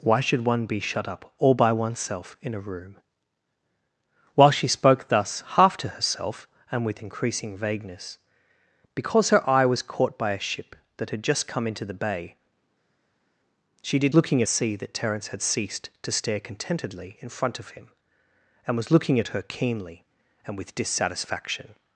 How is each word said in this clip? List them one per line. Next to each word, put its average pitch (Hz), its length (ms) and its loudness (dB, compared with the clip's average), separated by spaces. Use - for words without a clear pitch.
why 113 160 6
should 135 240 0
one 120 220 2
be 110 140 -4
shut - 280 -4
up - 300 -12
all 135 160 6
by 120 180 6
oneself 113 720 -4
in 117 140 -6
a 104 40 -6
room?" 95 380 -10
While 143 160 10
she 143 180 0
spoke - 420 4
thus 104 400 0
half 185 280 6
to - 120 -8
herself - 580 -6
and 117 160 -2
with 107 160 -6
increasing 110 520 -6
vagueness, 104 640 -6
because - 340 2
her - 180 4
eye 131 200 6
was 123 160 2
caught - 340 -2
by 110 140 -2
a 98 80 -2
ship - 360 -8
that 110 140 -8
had 110 120 -6
just - 260 -2
come 117 200 -2
into 110 160 -6
the 98 100 -8
bay, 92 440 -6
she - 160 0
did 135 160 2
looking 151 360 4
see 113 260 -2
that 104 180 -10
Terence 107 360 -4
had 101 120 -10
ceased - 500 -4
to - 80 -8
stare 107 300 -4
contentedly 101 800 -8
in 123 80 -14
front - 320 -4
of 107 100 -16
him, - 220 -20
and 123 100 -2
was 117 140 -4
looking 151 300 6
at 104 80 -4
her 98 160 -6
keenly 104 600 -6
and 104 120 -8
with 95 160 -12
dissatisfaction. - 1040 -6